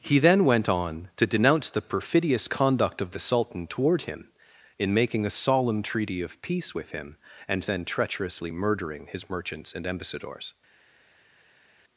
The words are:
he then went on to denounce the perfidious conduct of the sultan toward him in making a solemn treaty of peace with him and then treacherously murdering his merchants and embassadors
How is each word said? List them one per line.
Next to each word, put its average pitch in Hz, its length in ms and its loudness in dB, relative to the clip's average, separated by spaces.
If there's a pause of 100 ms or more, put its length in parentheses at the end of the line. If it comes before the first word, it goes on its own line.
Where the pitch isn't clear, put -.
he 143 140 4
then 175 280 6
went 117 220 4
on 87 500 0
to 113 100 4
denounce 127 420 4
the 107 120 -2
perfidious 135 680 0
conduct 127 540 2
of 90 100 -4
the - 80 -8
sultan 104 480 -2
toward 151 360 0
him - 280 -10 (480)
in 98 160 2
making 110 320 2
a 98 80 -4
solemn 123 480 2
treaty 98 400 -2
of - 180 -10
peace - 340 -6
with 80 180 -6
him 76 260 -10 (320)
and 95 140 0
then 92 220 -2
treacherously 90 680 -4
murdering 85 560 -4
his - 240 -10
merchants 87 440 -8
and 87 120 -8
embassadors - 720 -8 (1400)